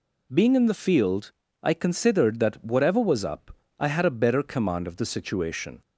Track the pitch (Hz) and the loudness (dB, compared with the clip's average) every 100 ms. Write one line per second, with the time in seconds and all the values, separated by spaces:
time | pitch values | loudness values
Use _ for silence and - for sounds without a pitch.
0 | _ _ _ 131 233 262 233 196 - 170 | _ _ _ 2 4 4 2 0 2 2
1 | 95 98 - _ _ _ 147 165 180 175 | 2 -2 -6 _ _ _ -4 -2 -2 0
2 | 233 190 113 113 110 - 113 123 143 208 | 0 2 2 2 -2 -2 -2 2 2 2
3 | 214 123 90 73 - - _ - 147 151 | 0 0 -2 -8 -14 -20 _ -6 -4 0
4 | 175 117 120 131 147 139 101 87 87 85 | -2 0 0 0 -4 -4 -2 -2 -6 -6
5 | 113 107 - 101 82 - - 62 _ | -6 -6 -6 -4 -4 -6 -12 -16 _